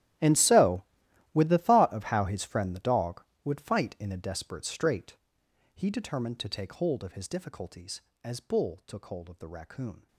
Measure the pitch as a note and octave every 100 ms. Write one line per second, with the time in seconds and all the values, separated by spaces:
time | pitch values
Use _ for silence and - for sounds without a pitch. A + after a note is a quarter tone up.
0 | _ _ D3+ D3+ - A#3 A2 F#2 _ _
1 | _ _ _ D#3 D#3+ E3+ - A#3 E3+ A2+
2 | - A2 F#2+ G2+ - A2 F#2+ F2+ B2 A#2+
3 | E2+ F2 _ _ C#3+ C#3 - A3+ A#2+ -
4 | G#2 F#2 F#2+ F#2 - E2 - - D#3+ G2+
5 | - _ _ _ _ _ _ - F#3+ A3
6 | - C#3 A#2 B2+ G#2 - G2 - F3 B2
7 | G2 - F#2+ F3+ - - F2+ F2+ F2 -
8 | _ _ A#2 A#2+ _ A3 A#2 E2 - G#2
9 | - F#2 E2+ F2 E2 E2 D#2 - B2 E2+
10 | _